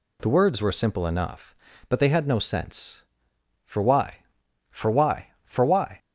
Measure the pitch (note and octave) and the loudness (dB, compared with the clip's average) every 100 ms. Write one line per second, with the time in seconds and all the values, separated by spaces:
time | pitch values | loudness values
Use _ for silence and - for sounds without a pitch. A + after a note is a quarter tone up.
0 | _ _ A2+ D3+ G3 C3 G#2 - A2 G2 | _ _ 0 2 2 2 -2 0 -2 0
1 | E2+ F2 E2+ - - _ _ - - B2 | -2 -2 -4 -8 -20 _ _ -20 -6 0
2 | C#3+ E3 C#3+ A#2 - F2+ - - - - | 2 2 0 -2 -2 -4 -6 -8 -10 -12
3 | _ _ _ _ _ _ _ G#2+ G#2 C#3 | _ _ _ _ _ _ _ -2 2 2
4 | - - _ _ _ _ _ - A2 A#2+ | 0 -10 _ _ _ _ _ -4 0 2
5 | D3 - - _ _ - B2+ F#3+ D#3 F#2+ | 2 -2 -8 _ _ 0 2 2 0 -12
6 | _ | _